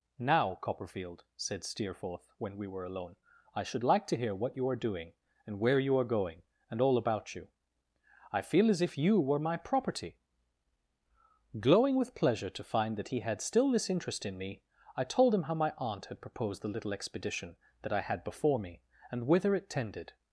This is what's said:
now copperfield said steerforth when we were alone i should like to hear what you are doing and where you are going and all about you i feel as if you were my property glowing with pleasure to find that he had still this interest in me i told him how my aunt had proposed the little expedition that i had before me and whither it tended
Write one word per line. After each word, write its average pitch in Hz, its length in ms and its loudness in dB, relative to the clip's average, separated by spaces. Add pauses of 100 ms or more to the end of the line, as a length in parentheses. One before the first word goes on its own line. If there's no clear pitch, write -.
(180)
now 123 380 2
copperfield 92 680 -6 (100)
said - 280 -6
steerforth 92 760 -8
when 98 180 -6
we 101 80 -6
were 95 180 -6
alone 92 340 -8 (360)
i 107 80 -4
should 113 220 -4
like 180 240 4
to - 100 0
hear 113 160 0
what 101 220 -4
you 131 120 0
are 123 200 -2
doing 85 260 -4 (320)
and 104 140 -8
where 123 180 4
you 135 220 2
are 120 180 0
going 90 240 -2 (300)
and 117 100 -2
all 131 160 6
about 110 380 0
you 90 140 -12 (840)
i 98 100 0
feel 208 300 4
as 165 100 2
if 175 160 0
you 180 240 4
were 139 160 2
my 160 200 -2
property 185 600 -4 (1400)
glowing 220 380 6
with 262 180 0
pleasure 110 340 2
to - 140 -10
find 110 340 0
that 101 120 -6
he 123 140 -2
had 107 200 -2
still 262 320 2
this 220 160 0
interest 180 360 -2
in 95 120 -6
me 95 260 -8 (320)
i 135 80 -2
told 254 320 4
him 185 80 2
how 156 120 -2
my 156 220 0
aunt 107 280 -4
had - 160 -12
proposed 101 420 -6
the 110 60 -4
little 104 240 -4
expedition 95 640 -8 (240)
that 131 100 -6
i 101 80 2
had 95 240 -4
before 139 380 0
me 90 200 -10 (300)
and 120 160 -4
whither 185 260 4
it 185 160 -4
tended 104 440 -6 (200)